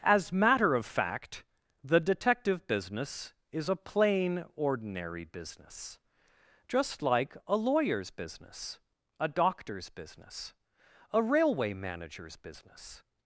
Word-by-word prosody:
"As 205 -5 +5
matter 210 - +6
of 120 -4 +1
fact - - -4 0.4
the 165 +5 +5
detective 195 +1 +1
business 105 +7 -4 0.2
is 160 +3 -4
a 190 - +3
plain 190 -3 +1
ordinary 100 - -4
business, 85 0 -12 0.7
just 265 - 0
like 130 -1 +1
a 200 - +3
lawyer's 270 +8 +1
business, - - -11 0.4
a - - +1
doctor's - - -1
business, - - -13 0.6
a 220 - +4
railway 275 - +3
manager's 85 -3 -10
business. - - -16
170 Hz, 110 wpm, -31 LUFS, -, 0.7 s, matter